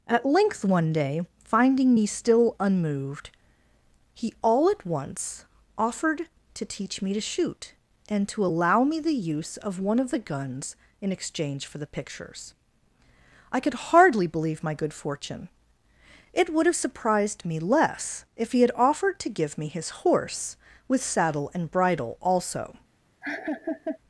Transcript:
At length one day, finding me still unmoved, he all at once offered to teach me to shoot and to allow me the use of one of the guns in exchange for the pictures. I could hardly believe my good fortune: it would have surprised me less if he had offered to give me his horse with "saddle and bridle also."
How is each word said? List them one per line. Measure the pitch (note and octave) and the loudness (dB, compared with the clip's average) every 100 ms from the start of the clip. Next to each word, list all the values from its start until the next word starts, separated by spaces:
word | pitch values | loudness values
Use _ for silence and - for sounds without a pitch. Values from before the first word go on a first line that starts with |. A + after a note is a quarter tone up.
| - | 0
At | A#3 | 0
length | C4+ E4 G#4+ - | 4 4 2 0
one | F#3+ F3+ D#3+ | 2 2 2
day, | D#3 C#3 D#3 F3 _ | 0 0 -2 -6 _
finding | - A3 C4 C4+ C4 | 0 4 4 4 4
me | A#3 G#3 | 4 2
still | - - A3+ A#3 - | 0 2 4 4 2
unmoved, | G3 F#3 D#3+ C#3 C3+ C#3+ - _ _ _ _ _ _ _ _ | 0 2 0 -4 -6 -10 -16 _ _ _ _ _ _ _ _
he | - A3 - | -8 -8 -2
all | A3+ A#3 E4+ | 2 4 4
at | G#4 F3+ | 2 -4
once | D3+ C#3 - - - - _ _ - | -6 -6 -10 -12 -12 -20 _ _ -4
offered | A3+ A#3 D#4+ D#4 E4 _ _ | -4 0 -2 -2 -8 _ _
to | - G#3 | -14 -12
teach | - G3 - | -10 -10 -6
me | F#3+ | -4
to | G#3 | -4
shoot | - - D#4 - - _ _ _ - | -4 -2 -2 -4 -18 _ _ _ -4
and | G#3 G3+ | -2 -2
to | - | 0
allow | F#3 E3 F3 G#3 | 0 2 2 4
me | C#4 D#4+ | 2 0
the | D#4 | -2
use | C#4 D#3+ D3+ E3 - | -2 -2 -4 -6 -10
of | G#3 F3+ | -8 -4
one | F#3+ A#3 | 0 0
of | B3+ | 0
the | C#4+ | -4
guns | - C#3 C#3 B2+ - - _ _ | -4 -6 -6 -8 -12 -16 _ _
in | G3 | -6
exchange | F#3 - - D3 C#3 - | -6 -8 -6 -6 -6 -10
for | D3 | -12
the | D3 | -10
pictures. | - C3 - - - - _ _ _ _ _ _ _ _ - _ | -10 -12 -14 -16 -16 -20 _ _ _ _ _ _ _ _ -20 _
I | B3+ | -2
could | D4 | -2
hardly | B3 - E4 F#4 A3+ E3+ | -4 4 8 8 6 0
believe | D#3+ D#3+ D#3 | 0 -2 -2
my | D#3 | -4
good | D3+ D3+ | -4 -6
fortune: | - D#3 C#3+ - - F3 _ _ _ _ _ - - _ | -4 -8 -6 -8 -12 -14 _ _ _ _ _ -20 -20 _
it | - F#4 | 0 0
would | D#4 D#4+ | 2 2
have | - | 2
surprised | C#4 - A3+ G#3+ G#3 - | -4 -2 2 2 2 -4
me | F3 D#3+ | -6 -4
less | E3 D4 C#4+ - - - - - | 2 4 2 -2 -10 -12 -16 -8
if | A3+ | -2
he | B3 | 4
had | A#3+ | 4
offered | - B3+ D4+ G4 F#4 | 4 2 4 -2 -2
to | D#4 | -8
give | G3+ D3+ - | -4 -4 -4
me | D3+ | -8
his | E3+ - | -8 -10
horse | - F4+ A#3 - - - - _ - _ | -2 2 2 0 -10 -10 -14 _ -20 _
with | B3+ | -2
"saddle | - G#3+ E3 D3 C#3+ | 0 0 0 0 -4
and | - E3 | -6 -2
bridle | F#3 F#3 D#3+ A#2 - | 2 2 2 -4 -4
also." | F3+ F#3 - B2+ - - _ _ _ _ - G5 - C#4+ - - D#4+ D#4 | 0 0 0 -8 -8 -12 _ _ _ _ -10 -8 -6 -6 -6 -6 -8 -10